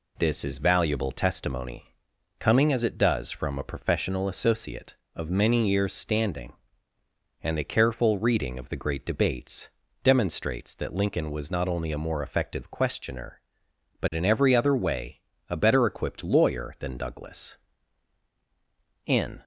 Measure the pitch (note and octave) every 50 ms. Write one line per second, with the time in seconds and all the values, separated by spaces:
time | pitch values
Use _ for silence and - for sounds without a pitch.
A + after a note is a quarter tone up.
0 | _ _ _ - E2 D#2 D2 - - C#2+ C2 C2+ D2 F2 F2+ F2+ E2+ D#2 C#2+ C2
1 | C2+ C2+ - - - F#2 - - - - C2+ B1+ B1 B1 A#1+ - - _ _ _
2 | _ _ _ _ _ _ _ _ - G#2+ A#2 C3 C#3+ D#3 C#3 A#2+ A#2 G#2 D#2 -
3 | G#2 F2+ D2 A#1+ A#1+ - - - - D2 C#2 C#2 C#2 - - D#2+ - - F2 E2
4 | - - F#2+ F#2+ F#2+ G2 F#2 - - A2+ A2 - - - A#1 A1+ - - - _
5 | _ _ _ - E2 D#2+ F2+ G2 G#2 A2+ A#2+ A#2+ A2+ G2+ G2 G2 G2 F#2 - -
6 | - - A2 A2 A2+ F2+ D#2+ C#2+ A#1+ A#1+ - _ _ _ _ _ _ _ _ _
7 | _ _ _ _ _ _ _ _ - D#2+ D#2+ D#2 D2 - - A2+ A2 A#2 A2 -
8 | A#2+ A2 G#2+ F#2+ G#2 A#2+ A#2+ F#2+ C#2+ B1 B1+ B1+ C2 - - C#2 - D2+ C#2+ C#2
9 | - - D2 - G#2+ F2 C2+ B1 - - - - - - _ _ _ _ _ _
10 | _ C3 C3 C3 G#2+ F2 - - - C#2+ B1 A#1 - - - - - - - F#2
11 | G2+ G2+ - F2 D#2 D#2 D2 D2+ D2 C#2+ F2+ F2 F2+ F2+ F2 E2+ E2 D#2 D2+ D2+
12 | D#2 D#2+ D#2+ D2 C#2+ - - F2 D#2 - - C#2 C2 - - - C3 C3 - -
13 | - - C2 B1 A#1 A1 - _ _ _ _ _ _ _ _ _ _ _ _ _
14 | - E2+ D#2+ E2 E2+ G2 A2 A2 C#3 C3 B2+ A#2+ A#2+ C#3+ C#3 B2 F#2 E2+ C#2 B1
15 | A#1+ - - _ _ _ _ _ _ _ F2 D#2+ D2+ A2 A#2 C3+ B2 G#2+ - -
16 | E2 C#2+ - - - F2 A2+ D#3 E3 - C2 B1 A#1+ A1+ - _ - C2+ C2 B1+
17 | C2 B1 - - - - - - - - - _ _ _ _ _ _ _ _ _
18 | _ _ _ _ _ _ _ _ _ _ _ _ _ _ _ _ _ _ _ _
19 | _ - C3+ A2+ D#2+ A#1 G#1+ - -